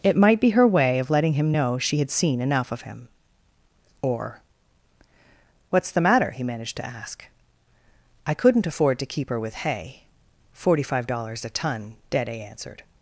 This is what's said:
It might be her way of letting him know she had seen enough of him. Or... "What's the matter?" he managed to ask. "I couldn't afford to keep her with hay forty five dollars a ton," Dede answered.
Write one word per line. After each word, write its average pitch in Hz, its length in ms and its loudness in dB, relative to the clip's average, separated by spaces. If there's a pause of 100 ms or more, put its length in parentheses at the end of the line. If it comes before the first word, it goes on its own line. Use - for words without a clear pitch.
It 196 120 4
might 214 240 6
be 240 120 4
her 240 160 6
way 135 300 4
of 131 140 -2
letting 156 220 4
him 151 200 2
know 131 260 0
she 147 220 -2
had 139 120 -2
seen 131 300 0
enough 131 300 0
of 117 120 -8
him. 113 260 -16 (920)
Or... 117 380 -4 (1300)
"What's 185 200 0
the 170 160 2
matter?" 220 240 2
he 123 140 -10
managed 117 320 -8
to - 80 -10
ask. 117 400 -16 (1000)
"I 156 80 -2
couldn't 240 340 4
afford 143 320 2
to 131 140 -8
keep 139 180 -4
her 117 100 -2
with 110 160 -6
hay 123 480 -8 (500)
forty 160 300 0
five 123 240 -2
dollars 113 360 -6
a 117 60 -10
ton," 113 460 -6 (160)
Dede 120 180 0
answered. 113 540 -14 (180)